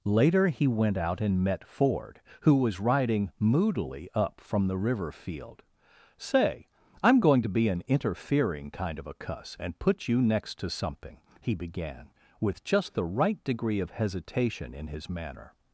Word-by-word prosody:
Later 155 - +5
he 150 -4 +1
went 110 -5 +2
out 85 +2 -2
and 95 -3 +2
met 95 -1 -1
Ford, 140 -3 -1 0.2
who 150 - +7
was 115 -8 +1
riding 115 -4 +2
moodily 115 - +1
up - - -1
from 100 -2 0
the 95 0 -2
river 100 -6 -1
field. - - -11 0.6
"Say, - - +1 0.4
I'm 250 +4 +9
going 145 - +6
to 115 - -2
be 115 +4 +2
an 90 -4 -1
interfering 130 - 0
kind - - -5
of - - -10
a - - -10
cuss, - - -10
and 90 -1 -7
put 195 0 0
you 120 0 +3
next 110 -4 +1
to - - -6
something," - - -7 0.2
he - - -2
began, 85 -5 -8 0.3
with 100 -3 -2
just 200 -2 +1
the - - 0
right 195 - 0
degree 115 -5 -1
of 90 -2 -4
hesitation 105 - -3
in 75 +3 -10
his 75 +3 -9
manner. 80 -7 -9
110 Hz, 170 wpm, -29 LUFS, 90-135 Hz, 0.6 s, I'm